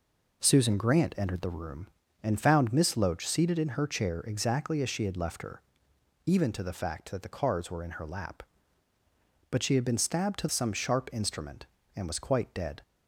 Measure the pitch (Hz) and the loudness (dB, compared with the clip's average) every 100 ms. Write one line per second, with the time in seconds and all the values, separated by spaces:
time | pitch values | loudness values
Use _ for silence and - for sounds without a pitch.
0 | _ _ _ _ - 143 117 101 110 160 | _ _ _ _ 4 6 6 2 4 4
1 | - - 98 90 92 85 78 71 98 _ | 2 -2 -2 -2 -4 -6 -8 -10 -12 _
2 | _ _ 113 107 147 151 120 127 175 - | _ _ -2 4 6 6 6 4 2 2
3 | 95 82 - - 170 170 156 120 147 - | 2 0 -2 0 2 2 -2 -2 -2 0
4 | 101 85 - 104 117 131 - 156 127 - | -2 -2 -6 -2 0 0 -2 -2 -2 0
5 | 104 92 85 - - - _ _ _ _ | -2 0 -4 -4 -12 -12 _ _ _ _
6 | _ _ - 185 139 101 90 - 90 78 | _ _ 2 4 2 0 -6 -4 -4 -4
7 | - 95 - - 135 90 87 85 85 - | -8 -10 -10 -2 0 0 -4 -6 -6 -8
8 | 78 92 82 - - _ _ _ _ _ | -8 -6 -8 -10 -20 _ _ _ _ _
9 | _ _ _ _ _ 123 - 135 123 120 | _ _ _ _ _ -2 2 2 2 0
10 | - 165 202 196 - - 120 98 - 127 | 0 0 -2 -2 -4 -2 -2 -2 0 0
11 | 127 117 104 - 73 62 - _ _ - | 0 -4 -4 -4 -10 -12 -18 _ _ -8
12 | 90 - - 131 - - 82 71 _ _ | -6 -6 0 0 0 -4 -6 -6 _ _